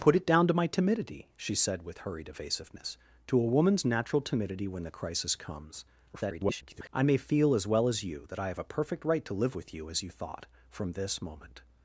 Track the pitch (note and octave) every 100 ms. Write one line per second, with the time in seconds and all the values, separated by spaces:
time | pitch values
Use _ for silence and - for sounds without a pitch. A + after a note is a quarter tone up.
0 | - E3+ - E3 F3 E3+ E3+ - F#3 A3+
1 | - D3+ - - - G2+ - F#2 E2+ -
2 | G2+ E2 D#2 D#2 D2+ - - - - -
3 | _ _ - B2+ A#2 C3 F3+ G3 B2+ A#2
4 | A#2 D3 C#3+ B2 G2 F#2+ G2 F#2 E2 -
5 | E2+ E2 F2 - - D2+ D2+ - - _
6 | _ - G2+ E2 G2 - - - - -
7 | C#3+ C3+ - D3+ D3 A#2+ F#2+ A2 B2 A2
8 | F#2+ D2 - E2+ F#2+ E2+ - - D3+ E3+
9 | D#3 D#3+ - G2 B2+ F#2 - D#2+ D#2 E2
10 | F2+ - D#2+ - - - - - F#2 E2+
11 | G2 - F2 D2+ - - _ _